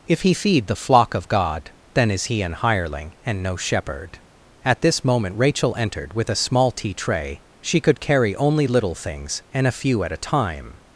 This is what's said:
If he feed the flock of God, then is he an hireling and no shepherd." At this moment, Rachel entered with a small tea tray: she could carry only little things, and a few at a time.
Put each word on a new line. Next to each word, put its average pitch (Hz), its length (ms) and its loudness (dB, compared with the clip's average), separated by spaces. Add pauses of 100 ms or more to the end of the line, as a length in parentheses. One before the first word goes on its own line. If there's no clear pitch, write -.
If - 160 2
he 185 100 4
feed 156 340 2
the 110 80 0
flock 120 380 4
of 92 140 -4
God, 82 440 -2 (220)
then 117 180 4
is 95 140 -2
he 110 160 -2
an 87 120 -2
hireling 82 640 -2 (100)
and 104 160 -4
no 92 140 -4
shepherd." - 640 -6 (460)
At 127 160 2
this 165 220 2
moment, 113 340 0
Rachel 131 380 0
entered - 380 -6
with 110 160 -2
a 107 60 0
small 127 360 2
tea 101 220 -6
tray: 73 480 -4 (200)
she - 180 0
could 151 200 2
carry 120 360 2
only 147 320 2
little 110 280 2
things, 73 480 -8 (100)
and 135 120 0
a 127 60 4
few 120 320 0
at 80 80 -4
a 80 60 -6
time. 82 600 -4 (160)